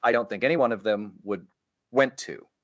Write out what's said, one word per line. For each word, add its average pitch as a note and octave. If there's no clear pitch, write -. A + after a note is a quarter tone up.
'I A#2
don't A#2
think G#2
any D3+
one B2+
of G2+
them G#2
would G2
went C3+
to.' -